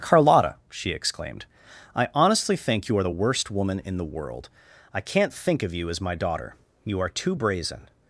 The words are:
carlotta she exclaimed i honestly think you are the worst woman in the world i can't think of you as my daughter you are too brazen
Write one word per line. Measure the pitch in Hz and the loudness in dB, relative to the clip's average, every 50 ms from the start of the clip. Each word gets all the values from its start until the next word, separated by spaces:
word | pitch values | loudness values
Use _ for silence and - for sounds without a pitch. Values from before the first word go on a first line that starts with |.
carlotta | - - 180 160 147 147 160 147 87 76 - - _ _ | 6 6 6 8 8 8 6 6 4 2 -6 -10 _ _
she | - - - 98 | -14 -8 -6 -6
exclaimed | 80 - - - - - 80 71 53 50 - _ _ _ _ - - - - - _ | -6 -4 -4 -6 -6 -6 -12 -12 -12 -14 -16 _ _ _ _ -20 -20 -20 -20 -8 _
i | 120 123 - - | -2 -2 0 4
honestly | 143 160 196 220 - - - 196 | 4 4 6 4 2 0 0 -2
think | - - - 113 104 - - | 0 0 0 0 0 0 0
you | 110 | 0
are | 101 | 2
the | 95 90 | 2 0
worst | 82 85 101 123 131 - - - | 0 0 0 0 0 0 -4 -4
woman | 104 98 98 98 95 98 | -2 -2 -2 -2 -2 -4
in | - 98 95 | -4 -6 -6
the | 90 85 | -6 -6
world | 76 76 78 76 64 58 64 - - _ - - - - - - _ | -6 -6 -8 -8 -8 -10 -12 -14 -16 _ -20 -20 -20 -20 -20 -20 _
i | - 98 | -10 -8
can't | - - - 196 202 156 | -8 0 0 2 2 2
think | - - - 180 170 139 | -2 -4 -2 0 0 0
of | 110 90 | -2 -4
you | 85 85 85 85 | -4 -4 -4 -4
as | 87 82 | -4 -4
my | 95 90 87 | -4 -4 -2
daughter | 82 95 87 80 - 60 - - _ _ _ _ _ _ | -2 -2 -2 -2 -4 -6 -12 -16 _ _ _ _ _ _
you | 107 101 92 | -4 -2 -2
are | 92 87 | -2 -2
too | _ - - 180 190 | _ -4 -4 -2 -2
brazen | 156 113 104 95 87 80 - - - - - _ _ _ | 0 0 0 0 0 -4 -8 -8 -10 -16 -20 _ _ _